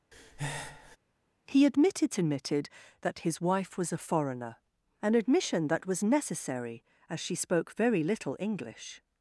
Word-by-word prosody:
He 275 0 +7
admitted 295 - +4
admitted 145 -3 0 0.3
that 180 -1 -3
his 165 -2 -2
wife 185 +3 0
was 180 -3 -2
a 170 - -2
foreigner, 125 -8 -3 0.4
an 210 +3 +2
admission 235 - +3
that 165 +3 0
was 190 0 -1
necessary 150 - -1 0.3
as 165 -2 -6
she 180 - -3
spoke 170 -1 -1
very 215 -6 +3
little 215 +6 -2
English. - - -7
180 Hz, 130 wpm, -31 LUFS, 155-230 Hz, 0.4 s, He